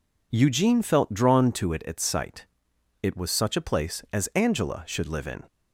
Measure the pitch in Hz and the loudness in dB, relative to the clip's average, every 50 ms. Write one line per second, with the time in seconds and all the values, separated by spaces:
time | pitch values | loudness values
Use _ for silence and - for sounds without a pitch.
0 | _ _ _ _ _ _ - 113 127 147 123 135 190 226 240 240 214 - 165 143 | _ _ _ _ _ _ 2 4 4 4 4 2 2 4 4 2 2 2 2 2
1 | - - 101 92 123 127 131 131 127 123 113 - 107 87 80 76 - - 85 - | 2 0 0 2 4 6 6 6 4 4 2 0 -2 -2 -2 -4 -6 -8 -8 -6
2 | - - - 78 - - _ - - _ _ _ _ _ _ _ _ _ _ _ | -4 -2 -2 -4 -4 -6 _ -20 -20 _ _ _ _ _ _ _ _ _ _ _
3 | - 98 - 90 90 85 - - 110 107 - 175 - - - 87 76 80 - - | -4 -4 -2 -2 -6 -4 -2 -2 0 0 -2 -4 -2 0 -2 -2 -2 -2 -6 -10
4 | - _ - 104 92 - _ 185 226 240 220 - 95 71 - - 80 - - - | -10 _ -4 -4 -4 -2 _ 0 0 0 0 -2 -2 -4 -4 -8 -10 -8 -6 -6
5 | 82 76 78 76 67 69 58 50 - _ _ _ _ _ | -6 -4 -6 -6 -6 -8 -10 -12 -16 _ _ _ _ _